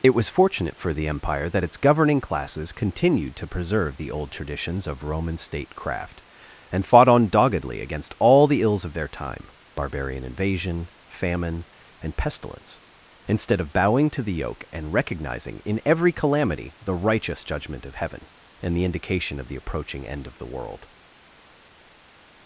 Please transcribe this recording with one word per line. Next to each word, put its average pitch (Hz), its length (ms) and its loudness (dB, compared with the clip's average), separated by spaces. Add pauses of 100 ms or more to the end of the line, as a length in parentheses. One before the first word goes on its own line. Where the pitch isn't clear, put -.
It 131 120 8
was 120 160 2
fortunate 185 480 2
for 82 160 0
the 78 120 -2
empire 76 400 -2
that 87 180 0
its 85 120 -4
governing 147 460 4
classes 78 500 -6
continued 101 640 0
to - 140 -10
preserve 87 480 -2
the 64 160 -8
old 73 180 -6
traditions 80 560 -6
of 71 160 -6
Roman 80 340 -2
state - 380 -8
craft, - 480 -8 (480)
and 92 140 0
fought 123 240 10
on 120 180 8
doggedly 87 540 2
against 73 360 -6
all 135 300 8
the 139 140 2
ills 104 240 2
of 80 80 -6
their 78 160 -4
time, - 420 -10 (240)
barbarian 67 480 -4
invasion, 87 680 -2 (160)
famine, 87 600 -4 (360)
and 80 140 -6
pestilence, - 680 -6 (460)
instead 104 320 2
of 80 140 -4
bowing 113 380 4
to 131 120 -6
the 101 100 -2
yoke 64 380 -4
and 78 220 -6
recognizing 73 720 -4
in 107 200 -2
every 165 280 4
calamity 143 680 0
the 95 140 -2
righteous 101 480 0
judgment 73 420 -8
of 67 100 -14
heaven - 340 -8 (320)
and 87 160 0
the 90 80 2
indication 82 520 -2
of 64 120 -10
the 67 80 -8
approaching 69 500 -8
end 67 200 -8
of 60 120 -18
the 60 80 -12
world. 58 400 -10 (1600)